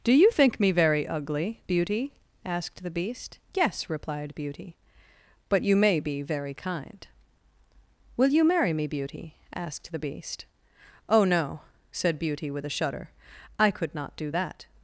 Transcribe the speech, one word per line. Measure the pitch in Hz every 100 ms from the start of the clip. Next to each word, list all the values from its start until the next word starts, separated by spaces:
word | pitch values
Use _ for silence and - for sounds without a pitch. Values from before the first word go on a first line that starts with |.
Do | -
you | 269 403
think | - 269 -
me | 202
very | 175 160 151
ugly. | - 160 147 147 185 226 -
Beauty?" | 175 175 208 277 _ _ _
asked | 185 175 170 -
the | 180
Beast." | 170 180 247 - - _
Yes," | 381 285 - -
replied | 156 - 147 147
Beauty." | - 143 - 190 - _ _ _ _ _ _ _
But | 196
you | 196
may | 196 208 165
be | 151 143
very | 143 147 143
kind."" | 139 185 170 - - - _ _ _ _ _ _ - _ _ _ -
Will | 269
you | 302
marry | 320 359 208
me, | 156 151
Beauty?" | 143 139 - 160 _ _
asked | - 170 - -
the | 165
Beast." | 151 147 - - - _ _ _ - - -
Oh, | 220
no," | 190 175 143 151 - _ _
said | - 180 156
Beauty | 160 147 147
with | 143 143
a |
shudder." | - 151 139 - _ - - - -
I | 208
could | - 156
not | 156 147 -
do | 151
that." | 160 175 - - -